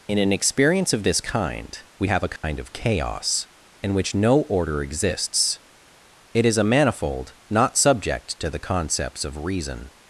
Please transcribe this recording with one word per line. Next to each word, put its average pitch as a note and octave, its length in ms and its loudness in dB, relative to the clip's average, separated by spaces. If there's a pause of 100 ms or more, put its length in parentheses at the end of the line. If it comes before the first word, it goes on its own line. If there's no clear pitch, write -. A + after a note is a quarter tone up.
In G#2 100 0
an G2 160 4
experience D#3 600 2
of A2 100 -2
this F#2+ 180 2
kind C2+ 560 -4 (220)
we F#2+ 100 0
have F#2 160 2
a F2 60 -2
kind D2+ 320 -6
of B1+ 120 -12
chaos, C2+ 760 -2 (360)
in G2 120 0
which F#2+ 200 0
no A#2 280 4
order D#2+ 400 0
exists; - 800 -2 (760)
it A#2 120 4
is A2 120 4
a G#2+ 60 4
manifold G#2 720 0 (160)
not A2+ 260 2
subject G2+ 640 2
to D#2+ 100 -2
the D#2 80 -6
concepts - 680 -4
of C#2+ 140 -6
reason. D2 520 -6 (200)